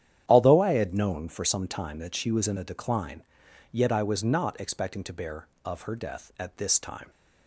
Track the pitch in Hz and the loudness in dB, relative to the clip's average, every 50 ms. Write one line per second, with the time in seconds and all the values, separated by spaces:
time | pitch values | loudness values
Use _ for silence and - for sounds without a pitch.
0 | _ _ _ _ _ - 120 123 117 131 147 175 196 202 156 117 104 90 87 101 | _ _ _ _ _ 8 8 8 10 10 8 8 6 4 2 2 0 0 0 0
1 | 104 101 87 76 80 82 - - 87 - - 101 95 90 - - 90 76 76 78 | 0 0 0 -4 -6 -8 -8 -4 -2 -2 -2 -2 -4 -6 -6 -8 -8 -8 -8 -10
2 | 82 90 - - - 120 113 113 101 107 101 95 90 - 92 - - - 120 110 | -10 -8 -8 -4 -2 0 0 0 0 0 -2 -4 -6 -8 -10 -8 -4 -2 -2 -2
3 | 85 71 73 80 - _ _ - - - - - - _ - 117 120 120 117 107 | -2 -6 -12 -16 -18 _ _ -20 -20 -20 -20 -20 -20 _ 0 0 2 2 2 2
4 | 107 101 107 95 110 113 135 170 170 110 - - 98 - - - 98 95 - 104 | 2 0 0 0 0 0 0 0 0 -2 -4 -6 -8 -8 -4 -4 -6 -6 -4 -8
5 | 90 - 92 87 87 80 76 80 - _ _ _ _ 92 87 - - - 113 117 | -10 -10 -8 -8 -8 -8 -8 -10 -14 _ _ _ _ -8 -8 -8 -6 -8 -8 -6
6 | 104 71 65 - - - _ - 92 90 _ - 101 95 - - - - - - | -8 -8 -8 -12 -14 -16 _ -10 -10 -10 _ -6 -2 0 0 -2 -2 -6 -12 -12
7 | - - _ _ _ _ _ _ _ | -16 -18 _ _ _ _ _ _ _